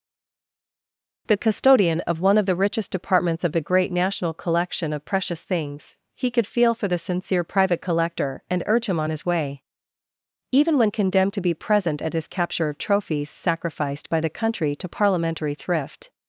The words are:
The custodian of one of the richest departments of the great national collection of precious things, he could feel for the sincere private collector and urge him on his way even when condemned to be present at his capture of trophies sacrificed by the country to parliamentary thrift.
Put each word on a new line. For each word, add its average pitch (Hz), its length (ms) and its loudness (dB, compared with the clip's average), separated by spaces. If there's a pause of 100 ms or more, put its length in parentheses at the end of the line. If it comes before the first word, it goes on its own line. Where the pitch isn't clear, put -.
(1300)
The 208 80 4
custodian 202 640 4
of 160 180 -2
one 196 180 4
of 202 80 2
the 185 80 2
richest 202 380 -2
departments 175 500 0
of 170 80 0
the 160 160 -2
great 185 240 2
national 175 420 -2
collection 170 600 -2
of 147 120 -4
precious 185 380 -4
things, 147 540 -6 (180)
he 247 160 -2
could 233 160 0
feel 233 260 2
for 226 140 -4
the 175 120 0
sincere 180 440 -2
private 190 400 0
collector 165 680 -2
and 180 180 0
urge 233 220 0
him 175 120 0
on 156 100 -2
his 156 160 -4
way 156 360 -2 (920)
even 285 280 4
when 214 120 4
condemned 190 420 2
to 190 80 -4
be 170 120 0
present 175 480 0
at 160 120 -4
his 160 160 -4
capture 170 400 -2
of 147 100 -6
trophies 160 500 -2
sacrificed 156 800 -4
by 160 120 0
the 160 80 -2
country 170 440 -2
to 160 140 -6
parliamentary 165 680 0
thrift. - 560 -4 (180)